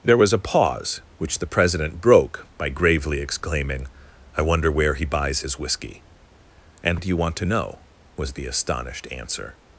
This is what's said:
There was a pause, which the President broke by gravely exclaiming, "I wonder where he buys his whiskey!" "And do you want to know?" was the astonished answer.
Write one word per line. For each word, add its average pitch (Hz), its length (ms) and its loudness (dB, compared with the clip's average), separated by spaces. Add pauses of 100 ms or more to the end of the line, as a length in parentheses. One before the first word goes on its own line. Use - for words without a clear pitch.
There 120 140 6
was 104 160 6
a 110 60 2
pause, 90 600 0 (180)
which - 180 -4
the - 80 -6
President 82 560 0
broke 95 460 6 (100)
by 73 120 -4
gravely 76 520 0
exclaiming, 69 680 -6 (480)
"I 78 60 0
wonder 80 300 2
where 76 240 2
he 78 100 -4
buys 71 360 -2
his - 180 -6
whiskey!" - 420 -8 (800)
"And 87 160 0
do 85 100 -6
you 90 100 0
want 82 200 0
to 87 100 -4
know?" 87 360 -2 (340)
was 67 200 -6
the 67 120 -8
astonished 62 640 -6
answer. 58 460 -8 (220)